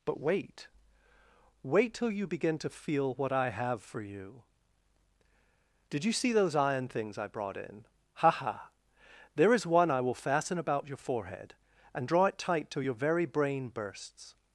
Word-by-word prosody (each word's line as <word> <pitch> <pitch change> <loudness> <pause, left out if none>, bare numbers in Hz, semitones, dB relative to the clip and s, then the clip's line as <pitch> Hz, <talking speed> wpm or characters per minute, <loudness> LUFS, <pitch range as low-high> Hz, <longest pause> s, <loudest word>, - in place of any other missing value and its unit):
But - - -3
wait - - -2 1.0
wait 225 +1 +3
till 240 -1 -1
you 205 -2 -3
begin 170 -3 -1
to 150 - -5
feel 140 -2 -2
what 135 +1 -3
I 130 -1 +2
have 120 -3 -3
for 120 - -10
you. 100 -1 -14 1.5
Did 145 +8 -3
you 230 - +2
see 255 +1 +2
those 190 -8 +3
iron 140 -3 +2
things 110 -2 -6
I 105 -1 -4
brought 100 -3 -7
in? - - -12 0.3
Ha, - - +6
ha! - - -4 0.7
There 200 +10 +7
is 210 -8 +3
one 170 -1 +5
I 130 - +2
will 125 -1 0
fasten 155 +8 -1
about 145 -3 -1
your 135 - -8
forehead 105 -10 -7 0.4
and 125 - -5
draw 180 +4 +6
it 195 - -1
tight 170 -5 -1
till 145 -3 -4
your 135 0 -1
very 155 +8 +1
brain 140 -5 -1
bursts. 105 -4 -11
140 Hz, 175 wpm, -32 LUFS, 125-170 Hz, 1.5 s, There